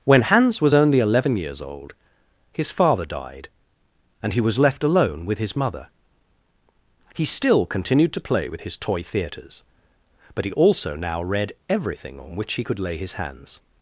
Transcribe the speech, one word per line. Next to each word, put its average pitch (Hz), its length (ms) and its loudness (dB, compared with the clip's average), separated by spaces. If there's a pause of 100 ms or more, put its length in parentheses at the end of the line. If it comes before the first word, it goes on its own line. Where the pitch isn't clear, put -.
When 135 200 6
Hans 226 380 4
was 147 140 6
only 147 260 6
eleven 120 360 2
years 73 260 -4
old 69 320 -12 (580)
his 156 200 -6
father 131 340 2
died 69 440 -12 (720)
and 107 120 -2
he 117 80 2
was 110 180 0
left 139 240 2
alone 127 420 0
with 101 120 -2
his 107 180 -4
mother. 95 320 -6 (1300)
He 160 100 0
still 165 400 2
continued 139 480 2
to - 80 -6
play 82 280 -2
with 78 120 -10
his - 140 -8
toy 90 260 -4
theatres, 82 600 -8 (720)
but 92 120 -4
he 98 60 -4
also 151 440 2
now 85 260 -4
read 101 300 -2 (160)
everything 95 500 -6
on 73 180 -14
which 107 180 -6
he 120 100 -4
could 104 160 -4
lay 87 160 -4
his 90 180 -8
hands. 69 460 -10 (220)